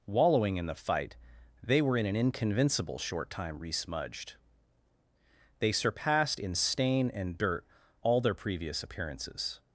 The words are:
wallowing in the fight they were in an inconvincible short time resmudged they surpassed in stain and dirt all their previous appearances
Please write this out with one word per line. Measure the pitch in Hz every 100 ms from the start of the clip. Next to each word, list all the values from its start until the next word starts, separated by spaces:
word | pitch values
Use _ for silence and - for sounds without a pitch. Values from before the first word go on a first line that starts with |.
| -
wallowing | 104 170 143 104 92
in |
the | 85
fight | 76 - 80 71 - - - - _
they | - 139
were | 139 123
in | 104
an |
inconvincible | 107 127 - 110 101 143 - 82 64
short | - 85 -
time | - 85 76
resmudged | 82 80 - 82 65 - - - _ _ _ _ _ _ _ _ _ _ _ _
they | 107
surpassed | 104 113 - 151 151 147 -
in | 95
stain | 87 - - 131 131 127
and | 104 90 85
dirt | 101 85 _ _ _ _
all | 117 123
their | 117
previous | 95 110 90 80 73
appearances | - - 80 67 - - - - _